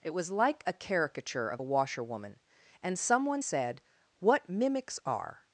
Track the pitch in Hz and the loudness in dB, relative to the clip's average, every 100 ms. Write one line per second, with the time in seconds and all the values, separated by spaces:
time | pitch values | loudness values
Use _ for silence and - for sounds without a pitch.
0 | 165 175 170 202 254 302 - - - 185 | -4 -4 -2 2 2 2 -4 -6 0 2
1 | 151 - - 131 113 120 131 139 135 - | 2 -2 -6 -2 -2 -4 0 2 2 -2
2 | 117 113 104 - _ _ - - 185 185 | -6 -6 -10 -16 _ _ -20 -8 -6 -4
3 | - 247 277 285 269 143 123 123 _ _ | 2 4 4 -2 -2 0 -2 -6 _ _
4 | _ _ 190 277 - 190 262 269 254 - | _ _ 4 4 2 0 0 0 -4 -8
5 | - 110 82 - _ | -4 -4 -4 -14 _